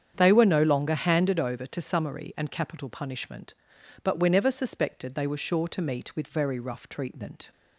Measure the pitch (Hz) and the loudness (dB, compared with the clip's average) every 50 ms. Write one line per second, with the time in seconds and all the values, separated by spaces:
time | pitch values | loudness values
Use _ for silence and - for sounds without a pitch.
0 | _ _ _ - 180 185 202 226 233 202 165 151 156 160 147 139 147 151 156 - | _ _ _ 4 6 8 8 8 8 6 6 6 6 4 4 2 2 0 -2 0
1 | - 175 165 170 185 185 190 170 139 123 123 120 131 - - 180 165 - - 170 | 2 2 4 4 4 2 2 0 0 -2 -4 -6 -8 -8 -6 -6 -4 -2 -2 0
2 | 156 147 131 - - - - - 151 147 - - - - - 151 143 120 - - | 0 -2 -4 -8 -10 -10 -6 -6 -6 -6 -4 -4 -4 -6 -6 -12 -10 -12 -8 -8
3 | 143 135 131 - - - 120 113 - - - _ _ _ _ - - - - - | -8 -8 -6 -8 -8 -10 -10 -14 -14 -16 -20 _ _ _ _ -20 -20 -20 -20 -4
4 | _ 190 - - 175 175 175 196 208 269 262 - 269 - - - 151 143 - _ | _ -2 0 2 2 4 4 4 4 2 0 0 -4 -4 -2 -2 -4 -4 -4 _
5 | - 127 135 151 143 143 147 147 - - 175 165 165 165 - - 170 143 127 123 | -12 -8 -4 -4 -2 -2 -2 -4 -4 -2 -2 -2 -2 -2 -4 -4 -4 -4 -4 -6
6 | - - - 160 143 - - 160 147 139 131 123 117 127 113 - - - - - | -8 -8 -8 -8 -8 -4 -2 -2 -2 0 -2 -4 -6 -8 -8 -8 -12 -12 -8 -6
7 | 135 127 - 127 104 - - _ - - _ _ _ _ _ | -6 -6 -6 -10 -10 -10 -10 _ -14 -16 _ _ _ _ _